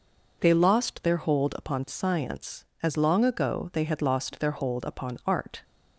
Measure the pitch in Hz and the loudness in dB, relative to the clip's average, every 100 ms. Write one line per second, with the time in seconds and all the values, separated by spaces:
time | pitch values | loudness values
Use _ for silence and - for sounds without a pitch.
0 | _ _ _ _ 170 170 180 226 247 - | _ _ _ _ 4 6 6 4 0 -4
1 | 170 170 160 147 139 - - 135 131 - | -2 0 2 2 2 -2 -4 -4 -4 -4
2 | 190 175 131 - - - _ _ 160 151 | -2 -2 -2 -6 -8 -16 _ _ -2 2
3 | 151 185 247 247 131 113 160 160 151 160 | 2 4 2 2 -2 -2 -4 -2 -2 0
4 | 139 131 - - 151 143 131 123 - - | 0 0 -2 -4 -4 -2 -4 -2 -6 -8
5 | 131 120 - 180 - - _ _ _ | -8 -6 -2 -2 -4 -16 _ _ _